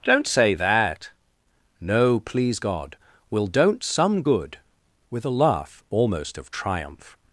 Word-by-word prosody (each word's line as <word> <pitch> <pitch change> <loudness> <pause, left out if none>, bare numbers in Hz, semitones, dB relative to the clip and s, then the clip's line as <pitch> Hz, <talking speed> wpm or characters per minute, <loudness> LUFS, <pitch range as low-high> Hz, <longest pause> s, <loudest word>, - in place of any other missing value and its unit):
don't 280 +3 +4
say 100 - +4
that,' - - +1 0.7
'No, 115 +6 +3
please 125 -2 -2
God, 90 -9 -6 0.3
we'll 105 -1 -1
don't 205 - +3
some 195 -2 +1
good,' 145 -3 -1 0.5
with 120 -1 -7
a 135 - -2
laugh 150 +5 0
almost 105 -9 -1
of - - -15
triumph. - - -7
120 Hz, 130 wpm, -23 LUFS, 100-145 Hz, 0.7 s, don't